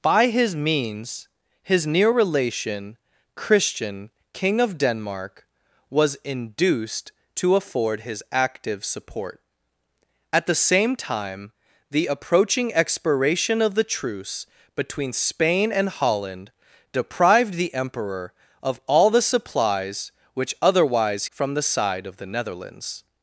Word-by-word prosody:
By 225 +3 +5
his 235 -5 +1
means 125 -8 -3 0.4
his 185 -3 +2
near 180 +8 +4
relation, 120 - 0 0.4
Christian, 110 - +1 0.2
King 200 +5 +1
of 205 -9 0
Denmark, 105 -7 -3 0.4
was 145 0 +3
induced 120 - -2 0.2
to 180 +1 +3
afford 115 - -1
his 110 -3 -8
active 130 -6 -2
support. - - -6 0.9
At - - +3
the 175 - +1
same 205 +10 +5
time, 100 - -7 0.4
the 150 +3 +1
approaching 200 - +1
expiration 165 +6 +2
of 215 -2 +1
the 220 - +4
truce 100 - -5 0.3
between 135 -3 -5
Spain 175 - +2
and 195 -1 0
Holland 100 - -3 0.4
deprived 195 +3 +4
the 175 -3 -2
Emperor 100 -8 -6 0.3
of 130 -2 -3
all 155 +10 +6
the 240 +2 +5
supplies 100 - 0 0.2
which 130 0 -3
otherwise 115 - +3
from 140 -1 -4
the 150 0 -1
side 100 -8 +1
of 95 0 -13
the - - -11
Netherlands. 100 -3 -7
140 Hz, 120 wpm, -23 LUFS, -, 0.9 s, all